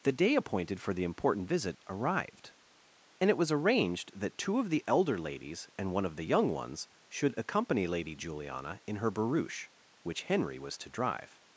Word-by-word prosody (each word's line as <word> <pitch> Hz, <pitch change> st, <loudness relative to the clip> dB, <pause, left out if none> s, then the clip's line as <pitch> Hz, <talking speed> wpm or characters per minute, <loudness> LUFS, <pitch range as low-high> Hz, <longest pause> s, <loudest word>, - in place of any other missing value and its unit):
The 140 Hz, -, +5 dB
day 185 Hz, -, +5 dB
appointed 100 Hz, -, 0 dB
for 100 Hz, -, -2 dB
the 90 Hz, 0 st, -1 dB
important 90 Hz, +2 st, +1 dB
visit 180 Hz, -4 st, 0 dB
arrived; -, -, -2 dB, 0.7 s
and 185 Hz, +2 st, +5 dB
it 210 Hz, -, +6 dB
was 170 Hz, -2 st, +3 dB
arranged 90 Hz, -, +3 dB
that 100 Hz, 0 st, -4 dB
two 200 Hz, +5 st, +1 dB
of 250 Hz, -9 st, +1 dB
the 155 Hz, -, +2 dB
elder 190 Hz, -, +5 dB
ladies 70 Hz, -5 st, -7 dB
and 95 Hz, -1 st, -2 dB
one 95 Hz, +1 st, +1 dB
of 85 Hz, -4 st, -4 dB
the 80 Hz, -, -6 dB
young -, -, +5 dB
ones -, -, -5 dB, 0.2 s
should 145 Hz, -, +1 dB
accompany 210 Hz, -, +1 dB
Lady 85 Hz, -3 st, -3 dB
Juliana 75 Hz, -1 st, -7 dB
in 105 Hz, -, -4 dB
her 115 Hz, +2 st, +1 dB
barouche, 110 Hz, +2 st, -1 dB, 0.4 s
which -, -, -4 dB
Henry 65 Hz, -1 st, 0 dB
was 70 Hz, +1 st, -7 dB
to -, -, -11 dB
drive. -, -, -3 dB
100 Hz, 185 wpm, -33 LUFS, -, 0.7 s, it